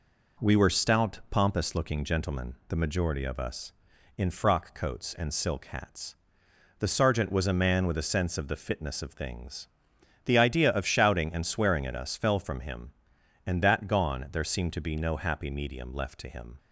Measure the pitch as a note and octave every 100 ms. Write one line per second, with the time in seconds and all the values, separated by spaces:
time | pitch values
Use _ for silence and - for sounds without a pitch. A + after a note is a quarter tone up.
0 | _ _ _ _ G#2 G#2 G2 - - A2+
1 | A2 - - G#2+ G2+ F2 - F2 D#2 D2
2 | C#2+ E2 C#2+ C#2 B1 B1 _ E2 D#2+ F2
3 | E2+ C#2 C2 B1+ B1 - - _ _ _
4 | _ - F#2 - G#2+ F2+ - - D2 B1+
5 | - - D#2+ - F2+ C#2 - C2+ - -
6 | - - _ _ _ _ _ _ G#2 -
7 | C3 A#2 G#2 F#2+ F#2 F#2 F#2 F#2 F2+ D#2+
8 | - G2+ F2 - C#2+ D2+ - - D2 -
9 | D2 - C2+ A#1 B1 - - _ _ _
10 | _ _ - A#2+ A#2+ D#3 D3 G2+ - -
11 | G#2 F2+ D#2 E2+ E2 - G#2 D#2+ C2 B1
12 | C2 - A2 G2+ - C2+ C#2 A#1+ A#1+ _
13 | _ _ _ _ - F2+ G2 A2 F#2+ G#2
14 | D#2+ C2 C2+ E2 D2+ - F2 E2 D#2 D#2
15 | E2 D#2 F2+ D2+ C#2+ C#2+ C#2+ B1+ B1 C2+
16 | C2 - - B1+ A#1 B1+ _